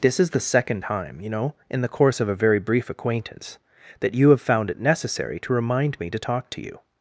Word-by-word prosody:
"This 130 +3 +3
is 180 -3 +3
the 135 - +1
second 120 -5 +1
time, 90 - -6
you 105 - -9
know, 130 +7 -4
in 130 - -3
the 125 - -2
course 135 -4 +3
of 110 - 0
a 100 - 0
very 105 +1 +3
brief 115 +5 0
acquaintance, 115 -2 -6 0.4
that - - -2
you 140 +3 +7
have 135 -4 +7
found 110 -2 +1
it - - -8
necessary - - -1
to 130 - -4
remind 125 +4 0
me 85 - -6
to 110 +4 -6
talk 125 +2 -4
to - - -8
you." - - -13
120 Hz, 240 wpm, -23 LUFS, 110-130 Hz, 0.4 s, you